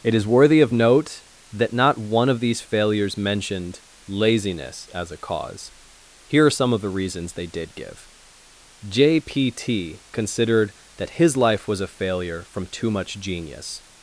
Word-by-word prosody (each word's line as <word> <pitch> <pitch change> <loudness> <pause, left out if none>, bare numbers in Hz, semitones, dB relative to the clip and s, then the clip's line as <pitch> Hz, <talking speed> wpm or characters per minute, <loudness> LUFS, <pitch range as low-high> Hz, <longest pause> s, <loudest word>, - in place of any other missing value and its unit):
It 115 -1 +2
is 110 -2 +2
worthy 145 +7 +7
of 140 -6 +5
note 120 +6 +3 0.3
that 115 +2 -1
not 135 +5 +4
one 115 +3 +1
of 130 -3 +2
these 120 -1 -1
failures 105 -2 0
mentioned 100 -3 -4 0.3
laziness 100 -3 -1
as - - -7
a - - -12
cause. - - -9 0.5
Here 150 +1 +5
are - - +8
some 130 -3 +1
of 110 - 0
the 105 - -4
reasons 95 -2 -6
they 85 - -8
did 80 -1 -10
give: - - -15 0.8
"J. 145 +10 +5
P. 135 -4 -2
T." 100 -9 -5
considered 110 -1 +1 0.2
that - - -7
his 170 -4 +4
life 115 -5 +2
was 105 -2 -3
a 95 - -4
failure 90 -3 -6
from 95 -3 -9
too 115 +4 -4
much 100 0 -5
genius. 90 -6 -9
105 Hz, 165 wpm, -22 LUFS, 95-120 Hz, 0.8 s, are